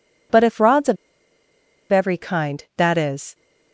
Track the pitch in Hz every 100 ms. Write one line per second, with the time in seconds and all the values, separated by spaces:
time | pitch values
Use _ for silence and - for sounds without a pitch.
0 | _ _ _ 226 226 - 220 285 285 196
1 | _ _ _ _ _ _ _ _ _ 190
2 | 190 175 - 175 147 143 - - 170 165
3 | 147 139 - - _ _ _